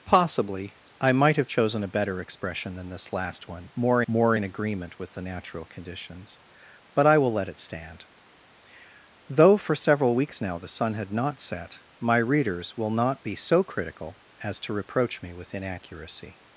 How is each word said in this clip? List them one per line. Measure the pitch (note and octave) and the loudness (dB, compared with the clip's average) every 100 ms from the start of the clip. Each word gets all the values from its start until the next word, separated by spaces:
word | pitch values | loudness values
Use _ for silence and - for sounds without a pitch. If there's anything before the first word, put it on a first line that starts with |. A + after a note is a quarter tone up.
Possibly | - F#3+ F3 - G2+ F#2+ G2+ - - - | 6 4 6 0 -2 -4 -8 -14 -20 0
I | C3+ | 2
might | C3 C#3+ D3+ | 6 4 4
have | C3 | 0
chosen | - A2 G#2+ | 2 2 0
a | G2+ | -2
better | G#2 G2+ F#2 | -2 -2 -4
expression | F2 - F#2+ E2+ G2 | -8 -6 -6 -6 -8
than | F#2 F2+ | -10 -10
this | F2+ - | -6 -4
last | F#2+ F2+ - - | -4 -4 -8 -10
one | E2+ F2 | -14 -10
more | - A#2+ B2 A#2 | -2 2 2 2
more | A2+ A#2 | 4 4
in | A2 | 4
agreement | G2 F#2 G#2+ G2+ F2 - | 0 -4 -4 -4 -8 -10
with | F#2 | -12
the | - | -10
natural | F#2 F2+ - F2+ | -8 -10 -10 -12
conditions | D#2+ - F2 E2+ - F2 F#2 - - - - - _ | -12 -14 -12 -12 -14 -14 -14 -16 -18 -20 -20 -20 _
but | - D3+ | 4 6
I | D#3 | 6
will | C3 | 4
let | G#2+ F#2+ | 0 -4
it | D#2 | -6
stand. | - D#2+ D#2+ E2+ - _ - - _ - - - - - - _ - | -8 -8 -12 -16 -20 _ -20 -20 _ -20 -20 -20 -20 -20 -20 _ -2
Though | C#3 E3+ G#3 | 8 8 8
for | - | 2
several | D3+ - C#3+ B2+ | 0 4 4 4
weeks | A#2+ D3 - | 2 0 -4
now | G2 E2+ | -4 -6
the | F#2 | -6
sun | - A2+ | -2 -2
had | G#2+ F#2+ | -2 -4
not | G#2+ C#3 C3+ | -2 -2 -2
set, | - F2 E2+ - - - | -4 -4 -10 -14 -16 -4
my | A#2 A#2 | 2 4
readers | A#2 D3 A#2+ F2 F2 - | 4 2 2 -2 -6 -4
will | G#2+ | -2
not | A2 B2 C3+ | 2 0 -2
be | - | -6
so | G2 - E3+ | -4 2 2
critical | F#3+ - E2 - D#2+ - _ - | 2 -6 -6 -8 -12 -12 _ -10
as | G#2+ F#2+ | -6 -6
to | - | -4
reproach | G#2 - C3+ A#2+ - | -6 -2 -2 -2 -4
me | F2 | -12
with | F2 F2 | -14 -12
inaccuracy. | G2 F#2+ F2+ - E2 D#2+ - D#2+ - _ | -8 -8 -10 -12 -14 -8 -8 -8 -20 _